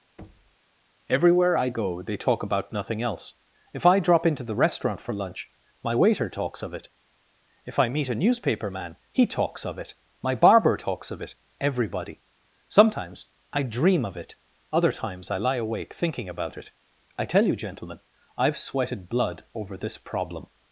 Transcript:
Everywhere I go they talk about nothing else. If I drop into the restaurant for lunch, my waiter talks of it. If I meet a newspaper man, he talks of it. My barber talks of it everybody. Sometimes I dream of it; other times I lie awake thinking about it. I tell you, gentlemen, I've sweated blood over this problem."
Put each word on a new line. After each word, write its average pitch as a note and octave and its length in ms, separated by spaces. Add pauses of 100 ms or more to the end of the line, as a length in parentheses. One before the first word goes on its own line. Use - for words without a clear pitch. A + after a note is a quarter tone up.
(1080)
Everywhere F3 480
I B2+ 100
go G2+ 340
they G#2 140
talk A#2 280
about G2+ 280
nothing G#2+ 300
else. A2+ 320 (400)
If C3+ 120
I F#3 140
drop E3+ 260
into D3+ 180
the A2+ 120
restaurant A#2 460
for - 120
lunch, G2+ 380 (320)
my A#2 100
waiter B2+ 360
talks F#2 340
of F2 100
it. E2+ 140 (800)
If - 120
I B2+ 120
meet C#3 180
a B2 80
newspaper B2+ 560
man, F2+ 240 (160)
he B3+ 160
talks - 380
of F2 120
it. - 180 (260)
My C3 120
barber E3+ 440
talks - 340
of F2+ 100
it E2+ 140 (240)
everybody. G2+ 640 (480)
Sometimes G#2+ 580 (240)
I D3 120
dream C3+ 420
of F#2 100
it; E2+ 200 (360)
other D#3+ 220
times F#2 360
I G2 80
lie B2+ 200
awake A2 360
thinking C#3 360
about E2+ 280
it. - 140 (480)
I A2+ 60
tell G3+ 200
you, D3 120
gentlemen, F#2 420 (380)
I've C#3 200
sweated A#2 520
blood A2+ 340 (100)
over G2+ 220
this - 220
problem." E2+ 500 (240)